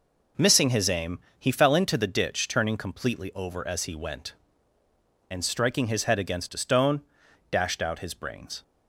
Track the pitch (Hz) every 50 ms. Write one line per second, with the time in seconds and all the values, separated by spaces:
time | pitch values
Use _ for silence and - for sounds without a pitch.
0 | _ _ _ _ _ _ _ - 165 202 - - 156 127 123 110 92 98 90 85
1 | 82 85 87 - _ _ _ _ - 135 123 - 147 135 139 170 190 - - 127
2 | 107 95 - 113 92 69 - - - - - 123 110 107 110 107 - 98 - -
3 | - 127 110 - 92 95 - 98 92 90 85 90 - - 90 82 - - 82 76
4 | 80 80 71 64 - - - _ _ _ _ _ _ _ _ _ _ _ _ _
5 | _ _ _ _ _ _ 95 90 87 - - - 120 127 - 151 127 110 113 104
6 | - - 113 101 95 82 90 87 - - - - - - 131 127 131 143 147 143
7 | 143 _ _ _ _ _ _ _ _ _ - 95 90 90 - - 90 80 82 -
8 | - 85 - _ 76 67 55 50 - - - - _ _ _ _ _